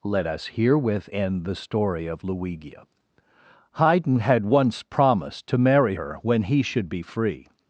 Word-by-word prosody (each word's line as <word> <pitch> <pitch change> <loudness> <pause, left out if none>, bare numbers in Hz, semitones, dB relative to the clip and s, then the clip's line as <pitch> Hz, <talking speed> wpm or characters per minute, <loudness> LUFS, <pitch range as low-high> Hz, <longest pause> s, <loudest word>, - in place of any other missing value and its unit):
Let 100 -3 -1
us 80 0 -6
herewith 115 -4 +1
end 95 -3 -3
the 95 0 -6
story 95 -7 -3
of 80 0 -8
Luigia. 90 -5 -8 0.9
Haydn 160 -5 +3
had 115 -2 +2
once 130 0 +3
promised 135 -3 0
to 130 - 0
marry 130 -4 +4
her 95 - -8
when 115 -1 +1
he 140 +6 +2
should 115 -10 -3
be 90 - -6
free. 100 - -5
105 Hz, 155 wpm, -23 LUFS, 90-130 Hz, 0.9 s, marry